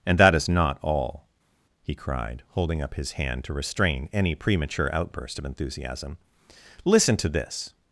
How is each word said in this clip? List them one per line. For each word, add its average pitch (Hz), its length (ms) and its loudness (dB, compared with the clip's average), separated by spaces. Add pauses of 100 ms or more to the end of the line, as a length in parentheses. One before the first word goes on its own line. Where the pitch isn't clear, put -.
"And 90 120 2
that 95 180 10
is 78 140 0
not 82 320 2
all," 73 460 -4 (540)
he - 140 -6
cried, 60 540 -8
holding 82 320 -2
up - 140 -6
his 71 180 -6
hand 64 320 -4
to 78 80 -8
restrain 71 580 -2
any 92 240 0
premature 78 580 -2
outburst 80 460 -6
of 71 60 -10
enthusiasm. 67 720 -10 (680)
"Listen 190 340 6
to 87 120 -2
this! - 440 -4 (180)